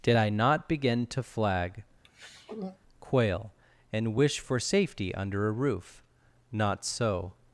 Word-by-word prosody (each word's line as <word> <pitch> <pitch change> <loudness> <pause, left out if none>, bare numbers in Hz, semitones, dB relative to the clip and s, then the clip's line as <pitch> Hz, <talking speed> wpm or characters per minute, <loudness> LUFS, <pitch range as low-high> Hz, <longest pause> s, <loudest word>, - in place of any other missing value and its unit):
Did 120 0 +6
I 110 -2 +5
not 120 +9 +3
begin 125 -7 +1
to 130 +2 -4
flag, 105 -4 -2 1.2
quail, 110 -5 +1 0.4
and 110 0 -1
wish 145 +3 +4
for 130 -2 -2
safety 155 - +1
under 100 +2 -2
a 110 - +1
roof? 120 -6 -3 0.5
Not 100 -2 0
so. 95 -6 -1
110 Hz, 125 wpm, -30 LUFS, 100-125 Hz, 1.2 s, Did